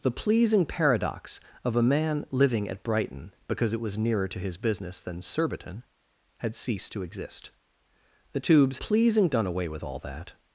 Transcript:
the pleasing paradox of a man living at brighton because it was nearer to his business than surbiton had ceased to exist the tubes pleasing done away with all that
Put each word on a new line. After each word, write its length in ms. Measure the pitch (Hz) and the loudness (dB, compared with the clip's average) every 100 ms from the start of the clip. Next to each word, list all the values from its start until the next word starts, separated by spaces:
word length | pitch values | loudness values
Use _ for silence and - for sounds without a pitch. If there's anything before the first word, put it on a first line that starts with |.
the 100 | 131 | -2
pleasing 540 | - 214 226 233 214 | 0 2 4 6 4
paradox 720 | 160 - 151 117 87 - - - - - | 2 2 2 4 0 -4 -12 -14 -14 -4
of 120 | 127 | 0
a 80 | 117 | 2
man 420 | 120 143 156 151 - | 4 4 2 -2 -2
living 380 | 127 135 113 101 | 2 2 2 -2
at 140 | 98 | -4
brighton 500 | - 110 101 67 90 _ - | 0 0 0 -6 -14 _ -8
because 260 | 110 113 | -2 0
it 80 | 113 | 0
was 160 | 113 104 | -4 -2
nearer 320 | 113 107 95 | 0 0 -2
to 100 | - | -4
his 160 | 95 90 | -6 -2
business 460 | 113 104 87 - | -2 -2 -6 -10
than 200 | - 87 | -10 -8
surbiton 640 | - - 160 98 - 101 - _ _ _ _ _ | -6 -2 -2 -4 -10 -14 -14 _ _ _ _ _
had 180 | 113 - | -8 -4
ceased 380 | - 101 - | -4 -4 -6
to 80 | 104 | -8
exist 480 | 90 101 85 - - _ _ _ _ _ _ _ _ | -8 -8 -10 -12 -16 _ _ _ _ _ _ _ _
the 80 | 151 | -6
tubes 400 | - 151 135 | 4 6 6
pleasing 540 | 131 - 220 233 214 175 | 0 0 4 4 4 4
done 160 | 120 98 | 2 0
away 200 | 90 85 | 0 -2
with 160 | 76 | -4
all 160 | 71 67 | -6 -6
that 340 | 76 69 - - _ | -8 -10 -12 -16 _